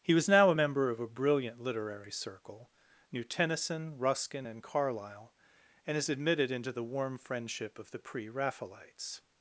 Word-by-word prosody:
He 170 - +4
was 165 -1 +5
now 200 -1 +10
a 170 - +5
member 140 -4 +3
of 115 -1 -3
a 120 - -4
brilliant 125 0 +1
literary 105 -4 -5
circle, - - -9 0.4
knew 120 - -5
Tennyson, 160 +2 -1
Ruskin, 135 0 -1
and 115 -1 -11
Carlyle, 110 -6 -3 0.5
and 150 0 -1
is 150 0 +1
admitted 145 -2 +2
into 130 0 -4
the 120 -1 -5
warm 135 +2 -4
friendship 115 -4 -6
of - - -14
the - - -9
Pre 110 - -9
Raphaelites. 135 +3 -6
130 Hz, 165 wpm, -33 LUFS, 115-150 Hz, 0.5 s, now